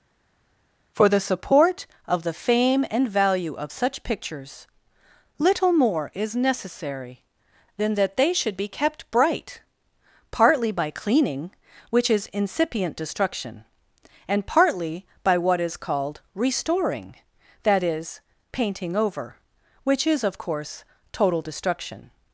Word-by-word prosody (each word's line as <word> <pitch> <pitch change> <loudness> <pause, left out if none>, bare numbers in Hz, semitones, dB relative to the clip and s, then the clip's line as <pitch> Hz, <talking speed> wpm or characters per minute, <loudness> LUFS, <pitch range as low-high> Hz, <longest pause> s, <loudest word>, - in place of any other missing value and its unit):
For 210 -2 +6
the 200 0 +4
support 290 - +3 0.2
of 180 -1 0
the 170 -1 -3
fame 250 - +3
and 245 +2 +1
value 190 -5 +1
of 150 -1 -8
such 255 +2 -3
pictures, 155 - -7 0.7
little 370 +3 +4
more 220 - +2
is 215 +3 -4
necessary 155 - -3 0.5
than 215 +1 0
that 195 -1 0
they 285 +7 +4
should 220 - 0
be 200 +2 -3
kept 300 +10 -3
bright, 255 +8 +1 0.7
partly 235 -8 +4
by 170 -5 -2
cleaning, 205 - 0 0.4
which 240 +1 +3
is 210 -2 +2
incipient 205 - -2
destruction, 155 - -4 0.6
and 200 0 0
partly 180 - +2 0.2
by 185 -2 +4
what 180 0 +2
is 170 -1 -3
called 140 +1 -4
"restoring," 265 - -1 0.5
that 200 -4 +3
is, 160 -1 -4 0.3
painting 195 -7 -3
over, 215 -3 -2 0.5
which 275 +2 +2
is 300 -7 +2
of 190 -2 -2
course 150 -3 -6 0.3
total 180 -6 +1
destruction. 170 +3 -6
200 Hz, 125 wpm, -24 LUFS, 170-255 Hz, 0.7 s, For